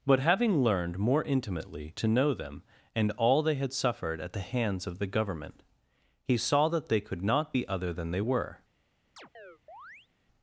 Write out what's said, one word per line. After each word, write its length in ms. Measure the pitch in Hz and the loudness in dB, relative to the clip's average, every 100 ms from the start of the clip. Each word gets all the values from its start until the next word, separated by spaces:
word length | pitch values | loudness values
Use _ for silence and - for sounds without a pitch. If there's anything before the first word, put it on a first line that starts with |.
But 160 | 139 131 | 4 4
having 440 | 143 190 233 170 | 4 4 4 4
learned 340 | 120 95 87 90 | 4 4 0 0
more 260 | 107 143 | 2 2
intimately 680 | - 135 107 85 - 80 76 | 2 -2 0 -6 -6 -10 -10
to 160 | - 110 | -2 2
know 260 | 117 147 | 2 2
them 300 | 95 73 76 _ - _ | -2 -6 -10 _ -20 _
and 160 | 113 107 - | 0 0 2
all 240 | 117 139 | 4 4
they 100 | 156 | 2
had 180 | 139 139 | -2 -4
suffered 480 | - 127 - 85 80 | 0 -2 0 -4 -4
at 140 | 85 | -4
the 60 | 101 | -6
hands 480 | 90 123 110 92 92 | -4 -2 0 -2 -4
of 100 | 87 | -6
the 100 | 101 | -2
government, 540 | 110 104 82 73 - _ _ _ _ _ _ | 0 -2 -4 -8 -16 _ _ _ _ _ _
he 140 | - 120 | -2 0
saw 320 | - 143 156 | 2 2 2
that 200 | 165 - | 0 0
they 120 | 110 | 0
could 200 | - 87 | 0 -4
not 320 | 98 131 151 | 0 0 0
be 160 | 127 - | -2 -2
other 260 | 95 90 | -2 -2
than 200 | 85 85 | -2 -2
they 80 | 87 | -2
were. 400 | 110 127 - - _ _ _ _ _ - - - 392 330 - 807 1077 - _ _ _ _ | 0 -2 -2 -10 _ _ _ _ _ -20 -20 -20 -20 -20 -20 -20 -18 -20 _ _ _ _